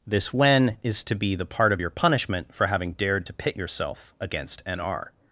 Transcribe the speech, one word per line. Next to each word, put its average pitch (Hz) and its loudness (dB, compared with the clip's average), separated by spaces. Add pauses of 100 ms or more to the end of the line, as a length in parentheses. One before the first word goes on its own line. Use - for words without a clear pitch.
"This, 104 0
when, 131 4
is 110 -2
to 113 0
be 101 0
the 90 -4
part 107 2
of 92 0
your 87 -4
punishment 107 0
for 98 2
having 90 -2
dared 98 0
to - -14
pit - -4
yourself - -4
against 82 -6
N. 92 -6
R. 87 -6 (200)